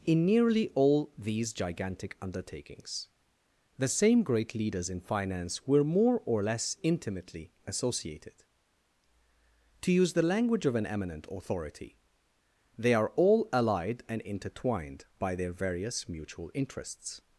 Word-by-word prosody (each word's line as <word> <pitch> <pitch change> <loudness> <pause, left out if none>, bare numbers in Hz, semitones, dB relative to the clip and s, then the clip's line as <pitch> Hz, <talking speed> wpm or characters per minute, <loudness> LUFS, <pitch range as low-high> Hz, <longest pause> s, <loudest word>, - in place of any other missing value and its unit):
In 165 0 +4
nearly 220 +1 +4
all 145 +2 +4
these 110 +1 -3
gigantic 95 +1 -6
undertakings, 95 -1 -9 0.7
the 135 - +1
same 225 - +6
great 115 - -1
leaders 105 -5 -2
in 90 -1 -6
finance 90 -2 -4
were 145 +2 +6
more 215 +10 +3
or 115 -3 +1
less 110 +3 -1
intimately 95 - -3 0.2
associated. 100 -7 -4 1.4
To - - +1
use 180 -1 +4
the 170 - +4
language 220 +5 +2
of 140 -5 +2
an 110 -2 0
eminent 90 -7 -6
authority: - - -8 0.8
"They 120 +2 +4
are 110 -1 +2
all 210 +6 +5
allied 115 -1 +1
and 115 -1 -5
intertwined 100 - -5
by 95 -2 -2
their 90 -1 -4
various 95 +5 -4
mutual 85 0 -11
interests. 135 -1 -7
110 Hz, 130 wpm, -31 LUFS, 95-155 Hz, 1.4 s, same